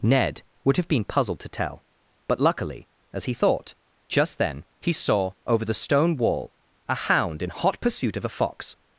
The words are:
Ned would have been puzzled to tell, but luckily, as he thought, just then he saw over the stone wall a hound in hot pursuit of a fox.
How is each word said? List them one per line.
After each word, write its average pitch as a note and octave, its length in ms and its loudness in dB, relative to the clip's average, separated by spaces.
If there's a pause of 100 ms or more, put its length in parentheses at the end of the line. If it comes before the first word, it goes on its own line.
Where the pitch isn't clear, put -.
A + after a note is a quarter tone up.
Ned A2+ 420 2 (200)
would C3+ 140 4
have F3 100 -2
been B2 160 2
puzzled G2+ 380 0
to - 80 -12
tell, - 340 -6 (440)
but B2+ 120 2
luckily, F2+ 480 -2 (260)
as F#2+ 120 -4
he B2+ 80 -2
thought, C#3+ 420 0 (340)
just - 300 0
then D2 260 -2 (160)
he F3 120 0
saw G2 400 0 (140)
over A2+ 200 2
the G#2+ 140 0
stone D3+ 360 2
wall F2+ 360 0 (360)
a B2+ 80 0
hound F#2 460 0
in F2+ 80 -2
hot - 300 -2
pursuit - 360 -2
of G2+ 80 -4
a A2+ 60 -4
fox. - 460 -4 (240)